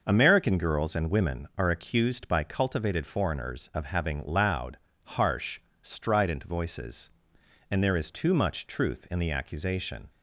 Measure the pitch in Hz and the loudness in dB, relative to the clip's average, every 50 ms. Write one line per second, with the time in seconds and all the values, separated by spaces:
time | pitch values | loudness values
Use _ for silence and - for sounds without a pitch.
0 | _ - 101 107 131 165 196 190 - - 95 87 85 82 78 73 78 80 - 80 | _ 4 6 6 8 8 6 6 4 4 2 2 2 2 2 2 0 0 0 -2
1 | 82 78 90 107 95 73 65 60 71 - _ - 92 87 85 - - - - 117 | 0 2 2 2 2 2 -2 -4 -10 -10 _ 0 2 2 2 0 -4 -2 0 0
2 | 117 123 127 - - _ 87 80 76 - - - 131 127 - 127 107 104 92 82 | 0 0 -2 -4 -2 _ 0 0 0 -2 -2 -2 -2 -2 0 -2 -2 0 0 -2
3 | 71 - - 98 98 85 78 69 62 64 64 - - - - 82 80 - 95 90 | -4 -4 -4 -2 -2 0 -2 -2 -4 -6 -8 -10 -12 -8 -6 -6 -6 -2 -4 -2
4 | 78 82 73 73 - - 82 98 104 104 85 65 62 65 - - _ _ _ _ | -2 -2 -4 -4 -6 -2 0 2 2 2 0 -2 -6 -8 -12 -16 _ _ _ _
5 | _ - - - 110 85 65 60 - - - - _ _ _ _ - - - - | _ -8 -2 0 0 0 0 -2 -6 -10 -10 -12 _ _ _ _ -14 -12 -12 -6
6 | - 113 107 104 101 87 80 71 - - 85 85 85 82 - - 62 57 - - | -2 0 2 2 2 2 -2 -4 -6 -6 -4 -4 -2 -4 -4 -8 -8 -10 -10 -10
7 | - - _ _ _ _ _ _ _ _ _ _ _ _ 101 95 101 98 92 82 | -12 -12 _ _ _ _ _ _ _ _ _ _ _ _ 0 2 4 4 4 2
8 | 76 - - - - 165 190 156 104 78 - - - - - - 135 80 60 - | 0 -2 -6 -2 0 2 2 4 2 0 -2 -6 -10 -8 -4 -2 -2 -2 -2 -6
9 | - - 90 87 87 82 73 67 - - - 76 76 92 92 92 - - 64 53 | -8 -4 -2 0 0 0 -2 -4 -4 -6 -8 -4 -4 -2 -2 -2 -4 -6 -10 -10
10 | 55 - _ _ | -14 -18 _ _